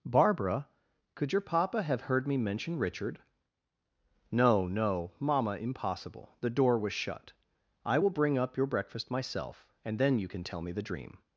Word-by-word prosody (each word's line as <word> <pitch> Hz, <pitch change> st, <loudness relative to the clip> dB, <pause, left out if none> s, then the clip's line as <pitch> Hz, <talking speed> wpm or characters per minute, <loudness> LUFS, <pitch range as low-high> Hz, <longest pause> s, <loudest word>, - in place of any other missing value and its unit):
"Barbara, -, -, +4 dB, 0.5 s
could 145 Hz, -2 st, -2 dB
your 195 Hz, -, +3 dB
papa 190 Hz, +4 st, +1 dB
have 135 Hz, -8 st, -1 dB
heard 130 Hz, 0 st, 0 dB
me 140 Hz, -1 st, +1 dB
mention 115 Hz, +9 st, -2 dB
Richard?" 90 Hz, -, -3 dB, 1.1 s
"No, 115 Hz, -5 st, +5 dB
no, 95 Hz, -3 st, -1 dB
mamma 135 Hz, -8 st, +1 dB
impossible: 125 Hz, +5 st, -6 dB
the 120 Hz, -, 0 dB
door 125 Hz, 0 st, +4 dB
was 105 Hz, -2 st, -2 dB
shut. -, -, -5 dB, 0.5 s
I 135 Hz, -, +4 dB
will 200 Hz, +6 st, +5 dB
bring 150 Hz, -6 st, +2 dB
up 130 Hz, 0 st, -1 dB
your 135 Hz, -, +3 dB
breakfast 115 Hz, -2 st, -3 dB
myself 125 Hz, 0 st, -5 dB
and 110 Hz, -1 st, -4 dB
then 135 Hz, -2 st, +4 dB
you 95 Hz, -, -4 dB
can 90 Hz, -1 st, -8 dB
tell 85 Hz, -2 st, -6 dB
me 85 Hz, +1 st, -5 dB
the 105 Hz, -, -4 dB
dream." 90 Hz, -, -8 dB
125 Hz, 170 wpm, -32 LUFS, 105-140 Hz, 1.1 s, No